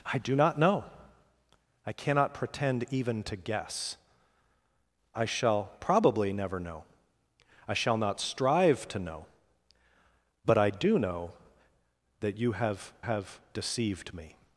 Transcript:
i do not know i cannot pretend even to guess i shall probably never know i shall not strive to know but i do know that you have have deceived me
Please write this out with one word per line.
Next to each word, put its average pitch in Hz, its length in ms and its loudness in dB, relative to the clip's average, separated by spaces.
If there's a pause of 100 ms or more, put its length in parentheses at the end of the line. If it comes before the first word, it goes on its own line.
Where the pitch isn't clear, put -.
i - 120 -2
do 131 180 0
not 147 220 4
know 160 280 4 (1000)
i 107 80 -6
cannot 143 400 0
pretend 127 580 -2
even 120 320 -2
to - 120 -6
guess - 640 -8 (1160)
i 113 120 0
shall 107 540 0
probably 117 540 4
never 95 260 -4
know 85 260 -10 (840)
i 110 60 -2
shall 113 240 2
not 104 220 0
strive 147 720 2
to 107 100 -6
know 80 260 -8 (1200)
but 113 120 6
i 104 120 6
do 170 280 2
know 87 360 -4 (840)
that 101 180 -2
you 117 160 0
have 104 480 -4
have 107 400 -6 (120)
deceived 104 600 -4
me 78 240 -18 (180)